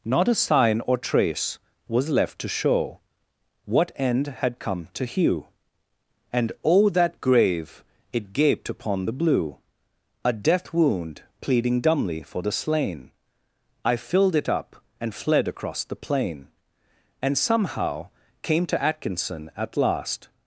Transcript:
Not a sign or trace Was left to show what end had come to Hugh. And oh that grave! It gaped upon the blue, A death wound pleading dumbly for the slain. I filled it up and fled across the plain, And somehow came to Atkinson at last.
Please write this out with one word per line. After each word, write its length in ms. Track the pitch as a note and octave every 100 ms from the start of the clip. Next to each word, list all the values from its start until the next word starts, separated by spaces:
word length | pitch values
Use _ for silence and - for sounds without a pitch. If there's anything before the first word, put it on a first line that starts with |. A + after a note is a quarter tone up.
Not 240 | A2+ C3+ F#3+
a 60 |
sign 480 | A#3 - D3 A#2 A2 -
or 100 | B2
trace 640 | - C3+ F#2 D2+ - - _ _ -
Was 220 | A#2 C#3+
left 300 | C3 F2+ -
to 80 | G#2+
show 520 | - D3 G#2 D2+ - _ _ _ _ _ _
what 260 | - A#2+ E3+
end 320 | - C3 B2 D3
had 320 | C3 B2+ A#2+
come 280 | - F2+ E2
to 100 | -
Hugh. 400 | B2 - D#3+ E2+ - _ _ _ _ _ _ _ _
And 180 | B2 A#2 -
oh 260 | D3+ F#3 G#3
that 320 | F3 E3+ _
grave! 640 | B2+ B2 G#2 F2 D#2 - _ _ _
It 200 | A#2 G2+
gaped 380 | G2+ D3+ A2+ -
upon 360 | - A2 G2
the 80 | F#2+
blue, 460 | C3 E3 A#2 D#2+ - _ _ _ _ _ _
A 80 | B2
death 400 | A2 G#2 F3 -
wound 520 | E3 D#3 F#2+ E2 D2 - _
pleading 400 | - B2 A#2+ B2
dumbly 400 | D#3 D#3+ G2+ D#2+
for 200 | - F#2
the 100 | F#2
slain. 580 | - - D#3 B2 D#2 B1+ _ _ _ _ _ _ _
I 120 | A#2 B2
filled 400 | - F#3 G3 D#3+
it 120 | C3+
up 300 | F2+ - - _ _
and 120 | A#2
fled 340 | - - D3+ G2
across 360 | - F#2+ -
the 120 | - -
plain, 520 | - C#3 G#2 D2 C2+ _ _ _ _ _ _ _
And 160 | C#3 C#3
somehow 720 | - A3+ F#3 - E2+ D2 E2+ _ _ _
came 240 | - D#3+ F3
to 140 | E3
Atkinson 680 | C#3+ - A#2 F2+ - E2 D#2 -
at 180 | A2+ -
last. 520 | B2 D#2+ C#2 - - _